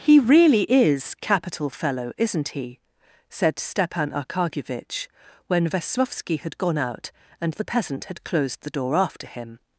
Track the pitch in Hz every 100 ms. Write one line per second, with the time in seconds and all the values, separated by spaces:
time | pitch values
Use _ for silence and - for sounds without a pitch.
0 | - 302 233 311 339 220 196 269 185 139
1 | - - - 196 - - 147 - 151 131
2 | 123 - 220 165 143 143 123 120 _ _
3 | _ _ _ - 165 - - - 175 185
4 | 147 151 135 185 170 147 - 123 - -
5 | - _ - _ _ 175 165 180 - -
6 | 262 - - 156 160 - 175 151 123 -
7 | - _ _ _ 165 - - 240 - 135
8 | - - - 160 139 - 131 143 127 156
9 | 190 - - 123 117 117 _